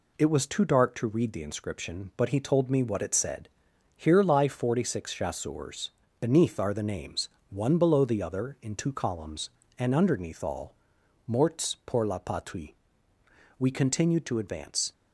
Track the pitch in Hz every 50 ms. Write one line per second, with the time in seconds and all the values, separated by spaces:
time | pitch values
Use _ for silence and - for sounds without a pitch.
0 | _ _ _ - 151 156 160 139 - - - - 202 156 151 131 123 123 - -
1 | - 110 101 113 120 113 - 82 76 73 - - - - - - - - 82 90
2 | 101 92 _ - 123 - 143 139 135 - 143 135 135 123 135 135 127 110 101 95
3 | 104 - - - - 82 67 - - - _ _ _ _ _ _ _ _ _ _
4 | - 156 165 196 202 180 147 139 143 139 - - - 120 117 123 117 - - 107
5 | - - - - 101 87 87 - - - 69 76 73 - - - - - _ _
6 | _ _ _ _ - 113 127 165 175 - - - 98 101 101 107 107 107 104 87
7 | - - - - - - _ _ _ _ 98 95 107 123 165 170 175 170 156 139
8 | 139 117 117 101 90 80 92 95 113 135 143 _ - 110 107 - - 143 135 -
9 | - 107 90 82 78 78 78 78 - - _ _ _ _ _ - 123 123 131 151
10 | 196 185 143 92 90 82 82 - 98 80 69 67 71 - _ _ _ _ _ _
11 | _ _ _ _ _ - 110 123 151 170 - - - - - _ _ - - 120
12 | 110 104 92 90 _ - 98 87 - - - 95 76 - _ _ _ _ _ _
13 | _ _ _ _ _ _ _ _ - _ _ _ 131 131 131 - 143 131 - -
14 | 165 170 165 165 - - 120 113 104 - 95 78 71 - - - - - _ _
15 | _ _